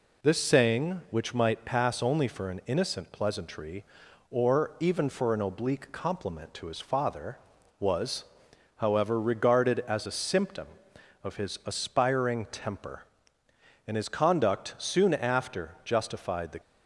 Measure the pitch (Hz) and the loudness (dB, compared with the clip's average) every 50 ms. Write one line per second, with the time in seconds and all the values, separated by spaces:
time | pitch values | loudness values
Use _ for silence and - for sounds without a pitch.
0 | _ _ _ _ - 143 165 - - - - 135 120 113 113 120 147 175 190 180 | _ _ _ _ 2 2 4 4 4 6 6 8 8 6 4 2 0 -2 -4 -6
1 | 143 - - 113 110 - 120 123 117 113 110 - - - - 120 123 123 117 - | -8 -2 -2 -2 -2 0 0 2 2 2 2 0 -4 -2 0 2 2 0 0 0
2 | 123 123 147 160 143 113 - - 98 92 90 98 - - 127 165 190 - - 101 | 0 0 2 2 0 -2 -2 -6 -6 -6 -6 -8 -6 -2 -2 -2 -2 -2 -4 -8
3 | 87 - - - 107 104 101 107 85 - - - 78 78 87 101 - _ - - | -10 -12 -6 -2 -2 -2 -2 -4 -10 -10 -12 -12 -10 -10 -10 -12 -12 _ -20 -20
4 | - - - _ _ _ - 123 120 123 131 147 156 - - - 165 180 175 175 | -20 -20 -20 _ _ _ -2 2 2 4 4 4 2 -2 -4 -2 0 0 2 2
5 | 151 135 - - 127 117 113 107 101 98 90 92 117 127 139 135 - - - - | 0 -2 -2 0 0 2 2 2 0 -4 -4 -2 -2 -2 -2 -2 -6 -16 -14 -6
6 | - 165 185 - - 95 82 80 76 - - - - 85 80 - - - - 135 | -4 -4 -4 -2 -6 -8 -8 -8 -14 -14 -14 -12 -12 -12 -12 -12 -6 -4 -2 -2
7 | 143 120 - - 78 101 123 - - _ _ _ _ _ _ _ 101 98 87 85 | 0 -2 -4 -6 -12 -12 -12 -14 -20 _ _ _ _ _ _ _ 0 0 2 2
8 | 107 135 - - - - - - - _ - _ _ _ _ - 117 107 104 104 | 0 -4 -6 -8 -10 -14 -20 -20 -20 _ -20 _ _ _ _ -2 0 2 4 2
9 | 104 104 117 113 107 117 120 110 123 120 120 127 123 127 120 113 - - 107 107 | 2 2 0 0 2 0 0 4 6 6 6 6 6 4 2 0 0 -2 -4 -4
10 | - 104 - - - - - 190 202 - - - 78 76 80 - _ - _ - | -2 -6 -6 -6 -4 0 2 2 0 0 -6 -12 -12 -12 -16 -20 _ -20 _ -20
11 | - - - _ - 98 - - 104 92 - - _ 104 - - - - _ 135 | -20 -20 -20 _ -10 -10 -6 -6 -6 -6 -6 -8 _ -8 -6 -6 -6 0 _ 2
12 | 127 127 135 131 127 123 120 117 104 - - - - 110 101 - - 71 67 - | 4 4 2 2 0 0 -2 -2 -4 -8 -12 -8 -6 -8 -8 -8 -10 -14 -14 -14
13 | - _ _ _ _ _ _ _ _ _ _ _ _ - _ _ _ - 107 110 | -18 _ _ _ _ _ _ _ _ _ _ _ _ -20 _ _ _ -4 -4 -4
14 | 101 - - - 151 170 180 156 117 98 98 - - - - - - - - 175 | -4 -4 -2 2 2 2 4 4 4 2 2 0 -6 -16 -14 -10 -8 -2 2 4
15 | 202 190 156 - 120 123 127 127 - - - 98 82 80 - - _ - 117 110 | 4 4 2 2 0 0 0 0 -2 -2 -8 -8 -8 -8 -12 -16 _ 0 0 0
16 | 110 - - - - - 90 87 85 80 78 80 _ _ _ _ _ | 0 -2 -10 -8 -6 -4 -4 -4 -4 -8 -10 -14 _ _ _ _ _